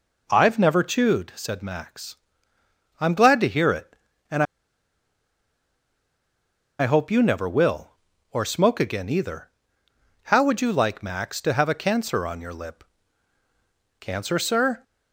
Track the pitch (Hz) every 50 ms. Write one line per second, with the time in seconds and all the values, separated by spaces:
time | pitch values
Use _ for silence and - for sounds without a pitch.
0 | _ _ _ _ _ _ 101 107 151 226 220 220 190 156 151 180 170 - - 247
1 | 247 233 170 107 87 - - - - - 104 92 98 95 90 85 76 - _ -
2 | - - - _ _ _ _ _ _ _ _ _ _ _ _ _ _ _ _ _
3 | 156 165 175 175 226 254 285 247 196 123 95 143 170 147 92 78 - _ _ _
4 | _ _ _ _ _ _ 151 147 151 - _ _ _ _ _ _ _ _ _ _
5 | _ _ _ _ _ _ _ _ _ _ _ _ _ _ _ _ _ _ _ _
6 | _ _ _ _ _ _ _ _ _ _ _ _ _ _ _ - 139 117 143 156
7 | 143 - 208 240 240 170 104 87 95 90 87 139 170 143 82 - - _ _ _
8 | _ _ _ _ _ _ - 123 107 - - - 185 226 233 - 143 104 - 101
9 | 92 95 143 185 - - 80 - - _ _ _ _ _ _ _ _ _ _ _
10 | _ _ _ _ _ - 202 247 285 277 247 208 247 240 196 143 113 110 101 -
11 | - 95 90 92 - - - - - 165 131 131 151 151 156 - - 190 214 233
12 | 220 - - 104 87 85 85 85 85 87 85 82 85 82 - _ _ _ _ _
13 | _ _ _ _ _ _ _ _ _ _ _ _ _ _ _ _ _ _ _ _
14 | - - 92 101 104 - 170 170 - - 233 226 247 262 233 - _ _ _ _
15 | _ _